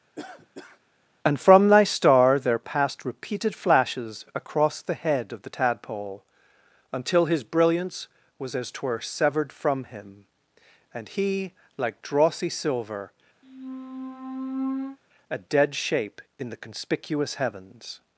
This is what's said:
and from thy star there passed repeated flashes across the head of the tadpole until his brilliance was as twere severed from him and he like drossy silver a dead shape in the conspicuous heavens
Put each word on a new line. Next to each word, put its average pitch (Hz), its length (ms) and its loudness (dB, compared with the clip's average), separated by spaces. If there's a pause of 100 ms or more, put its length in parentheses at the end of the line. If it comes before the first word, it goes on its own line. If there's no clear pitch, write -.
(1200)
and 147 160 0
from 196 300 10
thy 208 140 8
star 135 560 6
there 123 180 0
passed - 480 -4
repeated 196 480 -6
flashes 127 800 0
across - 480 0
the 160 140 -4
head 131 360 -2
of 110 120 -12
the - 80 -12
tadpole 107 720 -4 (680)
until 165 340 2
his 151 180 0
brilliance 170 640 0 (300)
was 131 180 -8
as 123 160 -6
twere 120 280 -4
severed 147 520 -2
from 135 320 -2
him 101 400 -16 (680)
and 113 160 -10
he 196 420 -4 (240)
like 117 260 -4
drossy 160 480 2
silver 110 640 -4 (2250)
a 131 80 -6
dead 143 360 0
shape - 460 -4 (180)
in 123 100 -6
the 107 80 -10
conspicuous - 760 -6
heavens 104 680 -8 (160)